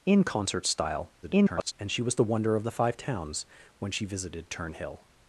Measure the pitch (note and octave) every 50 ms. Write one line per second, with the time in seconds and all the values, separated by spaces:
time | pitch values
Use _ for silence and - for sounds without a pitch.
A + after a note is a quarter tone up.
0 | _ F#3 G3+ G3+ F3+ - - A2 G2+ - - F#2 - - - - D#2+ D#2 D2+ D2
1 | - - _ _ - D#2+ - F#3 G3+ - - - - - - - G#2 G2 - -
2 | A#2+ A#2+ - - A#2+ G#2 A2+ G#2+ A2 A2 A2 G#2+ G#2 A2+ - - A#2 A#2+ A#2 -
3 | - - G#2 F#2+ D#2+ D2+ D2+ - - _ - - - - _ _ G2+ G2+ F#2+ -
4 | A2 F#2 G2 F#2+ F2+ F2 E2 E2 D#2+ _ - - F2 E2 - - E2+ C#2+ C#2+ -
5 | _ _ _ _ _